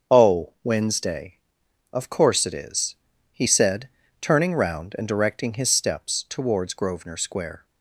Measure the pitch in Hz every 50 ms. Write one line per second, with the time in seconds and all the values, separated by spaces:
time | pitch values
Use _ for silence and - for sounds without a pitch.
0 | _ _ 127 127 117 104 90 85 76 - _ _ _ 123 113 107 107 110 104 -
1 | - 95 82 71 73 95 _ _ _ _ _ _ _ _ _ _ _ _ - 127
2 | 127 _ - - 165 127 101 - - 90 82 71 71 - - - - - - _
3 | _ _ _ _ _ _ _ - 135 110 - - 113 98 92 104 - - _ _
4 | _ _ _ _ - - 160 147 170 185 175 147 101 85 82 76 82 98 - -
5 | 110 104 107 101 104 107 - - - 117 104 117 131 - - - - 110 82 76
6 | _ - - - - _ - - 135 123 110 92 92 90 - - 104 92 90 82
7 | - 85 82 - - - - 101 85 78 78 - _ _ _ _